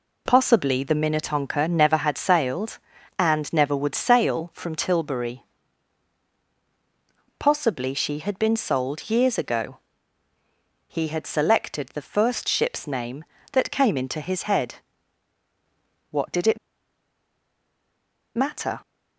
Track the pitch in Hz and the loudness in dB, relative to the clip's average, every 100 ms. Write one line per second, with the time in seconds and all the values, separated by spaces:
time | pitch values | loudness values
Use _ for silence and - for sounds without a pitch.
0 | _ _ - 262 - 208 139 131 135 151 | _ _ 4 4 6 2 4 -2 0 0
1 | 156 151 - 147 139 147 160 170 151 156 | 2 -2 -2 -4 -2 -2 0 4 4 4
2 | 151 147 - 175 127 143 220 - _ - | 0 -2 2 2 2 -4 -6 -10 _ -20
3 | - - 170 156 147 165 143 143 143 - | -12 -2 2 2 0 2 2 2 -2 -2
4 | - 240 165 123 170 - 170 156 - 175 | 4 4 4 -2 -6 -8 -6 -4 0 0
5 | 147 127 120 123 _ _ _ _ _ _ | 0 -4 -4 -6 _ _ _ _ _ _
6 | _ _ _ _ _ _ _ _ _ _ | _ _ _ _ _ _ _ _ _ _
7 | _ _ _ _ 285 294 233 151 131 139 | _ _ _ _ 2 2 0 0 -4 -2
8 | - 147 196 190 220 226 - 135 131 151 | -4 -2 -4 0 0 0 0 0 0 -6
9 | - 226 254 208 143 117 110 135 _ _ | -2 2 2 0 -2 -4 -4 -12 _ _
10 | _ _ _ _ _ _ _ _ _ - | _ _ _ _ _ _ _ _ _ -4
11 | 156 156 - - 160 220 - - 135 - | -2 -4 -2 0 2 2 0 -8 -8 -10
12 | - - 233 240 - - 143 - - 135 | -4 0 0 0 -4 -2 -2 -2 -6 -4
13 | 120 135 - _ - 262 - - 254 143 | -4 -10 -14 _ -2 -2 0 2 2 2
14 | 131 156 147 185 - 185 123 - _ _ | -2 -6 -4 -4 0 0 -2 -10 _ _
15 | _ _ _ _ _ _ _ _ _ _ | _ _ _ _ _ _ _ _ _ _
16 | _ 147 - 175 220 - _ _ _ _ | _ -4 -2 0 2 0 _ _ _ _
17 | _ _ _ _ _ _ _ _ _ _ | _ _ _ _ _ _ _ _ _ _
18 | _ _ _ 233 285 - - 110 - _ | _ _ _ -4 -4 -4 -6 -6 -12 _
19 | _ | _